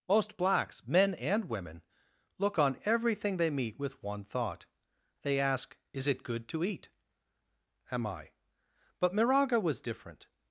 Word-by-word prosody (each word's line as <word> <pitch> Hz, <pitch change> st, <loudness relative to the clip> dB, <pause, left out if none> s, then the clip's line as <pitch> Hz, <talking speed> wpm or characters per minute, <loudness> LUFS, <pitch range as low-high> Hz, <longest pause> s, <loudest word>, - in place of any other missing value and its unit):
Most 210 Hz, +2 st, +3 dB
blacks, 185 Hz, +1 st, +1 dB
men 195 Hz, +2 st, +5 dB
and 205 Hz, +2 st, 0 dB
women, 85 Hz, -7 st, -6 dB, 0.5 s
look 200 Hz, 0 st, 0 dB
on 140 Hz, -4 st, +3 dB
everything 215 Hz, -3 st, +2 dB
they 170 Hz, -1 st, +3 dB
meet 130 Hz, -7 st, -3 dB
with 140 Hz, -1 st, -5 dB
one 100 Hz, 0 st, -5 dB
thought. 115 Hz, +3 st, -4 dB, 0.6 s
They 140 Hz, -1 st, +1 dB
ask," 135 Hz, -1 st, 0 dB, 0.2 s
Is 135 Hz, 0 st, -1 dB
it 135 Hz, -2 st, +1 dB
good 115 Hz, -3 st, -5 dB
to 160 Hz, +1 st, -2 dB
eat?" 200 Hz, +4 st, -3 dB, 1.0 s
am -, -, -1 dB
I -, -, -8 dB, 0.7 s
But 180 Hz, 0 st, +3 dB
Miraga 245 Hz, +2 st, +4 dB
was 155 Hz, -, 0 dB
different 115 Hz, -2 st, -9 dB
160 Hz, 150 wpm, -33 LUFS, 130-205 Hz, 1.0 s, men